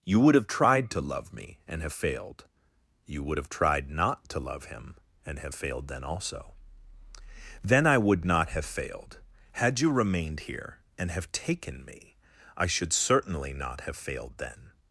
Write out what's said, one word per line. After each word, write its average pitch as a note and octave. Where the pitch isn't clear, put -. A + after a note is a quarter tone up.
You G2
would D3
have B2
tried B2
to E2+
love C#2
me -
and D#2+
have D#2+
failed. C#2+
You D2
would D2
have -
tried D2
not E2+
to -
love C2+
him, C#2+
and D2
have C#2
failed C2
then C2
also." -
"Then B2+
I C#3+
would G2+
not E2
have -
failed. -
Had B2
you D#3
remained F#2
here, -
and F2+
have E2+
taken C2+
me, -
I F2+
should E2+
certainly D#2
not C2
have -
failed B1+
then." B1